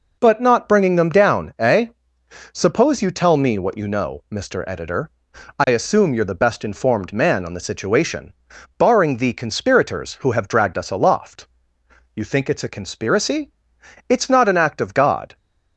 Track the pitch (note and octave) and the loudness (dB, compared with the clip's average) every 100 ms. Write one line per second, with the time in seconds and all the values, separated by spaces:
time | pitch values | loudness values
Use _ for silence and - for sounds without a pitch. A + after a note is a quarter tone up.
0 | _ _ A#3 A3 B3 A#3+ - G#3 F#3+ F3 | _ _ 2 4 2 2 2 2 4 2
1 | E3 E3+ G3+ A2 D2+ - A2+ F3+ A#3 _ | 4 4 4 0 -6 -2 2 2 0 _
2 | _ _ _ - - - F3+ - C#4+ C4+ | _ _ _ -20 -20 -2 -2 4 2 2
3 | F#3 F3+ F3+ D3+ C3+ G#2 F#2 - G#2 G#2 | -2 0 2 2 2 0 -4 -6 -4 -4
4 | D#2 C#2 _ G#2 - F#2+ - F2 E2 F2+ | -4 -8 _ -12 -8 -10 -8 -10 -6 -6
5 | D#3 _ _ - - - C#3 A#2 - G#3+ | -6 _ _ -20 -20 -2 0 0 0 2
6 | F#3 A#2 G2 F#2+ A#2+ - A2 G2 C3 A2+ | 2 0 -2 0 -2 -2 -10 -4 -2 -2
7 | F2+ G#2 E3+ A2+ F2 F2 - F#2+ F#2+ A#2+ | -4 -2 -2 -2 -6 -10 -10 -8 -2 0
8 | E3 D2 - _ _ - - _ F3+ A3+ | 0 -8 -14 _ _ -20 -20 _ 2 4
9 | D#3+ A#2 B2+ A2 A2+ - B3+ B3+ - F2+ | 2 0 -2 -4 -8 -4 2 2 2 -6
10 | C2+ - C3+ A2+ G2+ A#2 G2+ F2+ - F#2+ | -10 -4 -2 -2 0 0 0 -2 -6 0
11 | D#3+ E3 - - - _ _ _ _ _ | 2 0 -4 -20 -20 _ _ _ _ _
12 | _ - G#2+ C#3 C3+ C3+ B2 - F#2+ - | _ -10 -4 -4 -2 -6 -8 -10 -14 -8
13 | A2 G3+ - D4 C#4+ _ _ _ - - | -2 -2 -2 -6 -6 _ _ _ -20 -20
14 | _ B3 - B3+ A3 F3+ D#3 - G#2 - | _ -4 2 2 4 2 0 -2 -2 2
15 | C#3 C#2+ G1+ - _ _ _ | 2 0 -8 -20 _ _ _